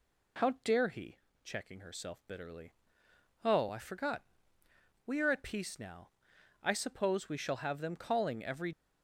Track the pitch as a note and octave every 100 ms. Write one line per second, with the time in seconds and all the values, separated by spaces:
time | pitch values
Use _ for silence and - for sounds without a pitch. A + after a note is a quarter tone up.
0 | _ _ _ - B3+ C4 - A3+ B3 -
1 | C#2 - _ _ - G#2+ - F#2+ F#2 -
2 | F#2 E2+ - F#2 E2+ E2+ E2 _ _ _
3 | _ _ _ _ A3+ G3+ G#2+ G#2+ - F#3
4 | C#4+ - _ _ _ _ _ - _ _
5 | - C#4+ D4+ C4+ - G#3 F#3 - G2 F2
6 | - _ _ - - _ E3 G#3 - -
7 | G3 F#3+ - D3 - C3+ C#3+ D3 D#3+ E3+
8 | - A#3 F#3+ A2+ G2+ C#3 F3 D#3+ _ _